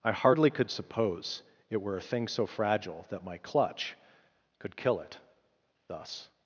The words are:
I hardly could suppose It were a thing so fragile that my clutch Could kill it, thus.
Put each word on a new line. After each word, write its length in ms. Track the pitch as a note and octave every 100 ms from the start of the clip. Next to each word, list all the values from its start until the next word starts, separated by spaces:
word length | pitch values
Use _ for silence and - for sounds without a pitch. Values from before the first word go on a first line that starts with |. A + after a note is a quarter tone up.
I 80 | A#2
hardly 380 | G#2+ C3 C3 C#3
could 220 | - B2
suppose 720 | - - - A2 E2+ - - - _ _
It 120 | A2
were 140 | G2+
a 60 | F#2+
thing 260 | - B2 A#2
so 180 | - G#2
fragile 580 | - G#2+ G#2+ F#2 D#2+ -
that 140 | F#2+
my 140 | F2+ F2
clutch 580 | - D3+ B2 - - - _ _ _ _ _ _
Could 160 | -
kill 240 | - C3 G2
it, 200 | D2 - _ _ _ _ _ _ -
thus. 440 | E2 - - - _